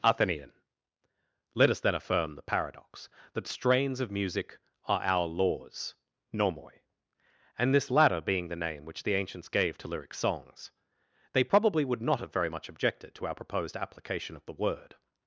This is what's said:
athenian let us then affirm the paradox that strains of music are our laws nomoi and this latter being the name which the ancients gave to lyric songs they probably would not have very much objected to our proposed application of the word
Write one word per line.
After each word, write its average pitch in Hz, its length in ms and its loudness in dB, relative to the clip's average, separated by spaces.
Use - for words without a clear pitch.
athenian 87 480 2
let 127 160 4
us 113 100 0
then 98 140 2
affirm 80 420 0
the 71 60 -14
paradox - 640 -6
that 110 120 -6
strains 127 540 0
of 123 100 -2
music 101 480 -2
are 98 180 0
our 92 240 2
laws 82 680 -2
nomoi 104 460 -2
and 123 160 2
this 139 200 2
latter 127 280 6
being 90 280 0
the 85 80 -4
name 80 300 -6
which 82 180 -10
the 104 100 0
ancients 95 340 -4
gave 92 300 0
to - 100 -12
lyric 78 280 -8
songs 78 560 -4
they 131 100 4
probably 185 420 4
would 123 160 -2
not 127 180 0
have 85 140 -10
very 87 160 2
much - 180 -6
objected - 480 -2
to 92 140 -6
our 80 80 -2
proposed 85 420 -4
application 95 600 -8
of 73 100 -18
the 80 80 -12
word 90 400 -2